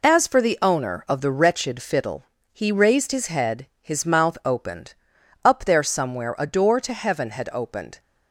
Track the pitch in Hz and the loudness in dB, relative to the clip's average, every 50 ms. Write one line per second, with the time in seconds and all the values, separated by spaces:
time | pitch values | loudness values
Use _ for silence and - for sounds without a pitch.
0 | - 302 320 339 330 - - 254 226 233 - - - 190 180 156 127 98 87 87 | 4 4 4 4 2 2 2 2 2 2 0 0 2 2 2 0 -2 -4 -6 -6
1 | - - 143 131 135 139 135 135 165 170 170 - - 139 120 127 - - - 139 | -4 -4 -4 -2 -2 -2 0 4 2 2 2 2 -6 -6 -6 -8 -6 -2 -2 -2
2 | - 107 80 71 _ _ _ _ _ _ _ - 214 208 208 196 208 214 247 285 | -2 -2 -8 -8 _ _ _ _ _ _ _ -4 -2 -2 2 4 4 4 4 2
3 | 262 - 269 262 233 - 165 147 123 113 113 123 135 _ _ _ _ - 156 143 | 0 -2 -4 -6 -6 -4 -2 0 0 0 -2 -4 -10 _ _ _ _ -6 -6 -4
4 | - 165 165 160 160 165 160 - - 131 127 117 _ - 87 85 - - - _ | 0 2 4 4 4 2 0 -2 -2 -2 -2 -2 _ -10 -12 -12 -14 -20 -20 _
5 | _ _ _ _ _ _ _ _ _ 240 262 _ - 190 175 156 143 - - - | _ _ _ _ _ _ _ _ _ 2 2 _ 2 4 4 4 4 0 -4 -4
6 | 131 127 127 123 117 120 113 - 147 139 - 190 190 208 233 254 - - 240 - | -4 -4 -4 -6 -6 -6 -4 -4 -6 -4 0 2 2 2 2 0 -2 -6 -10 -4
7 | - 220 175 151 127 110 - 151 120 - - 123 120 _ - 101 80 58 - _ | -4 -4 -2 -2 -4 -8 -6 -8 -8 -6 -6 -6 -8 _ -8 -10 -10 -10 -16 _
8 | _ _ _ _ _ _ | _ _ _ _ _ _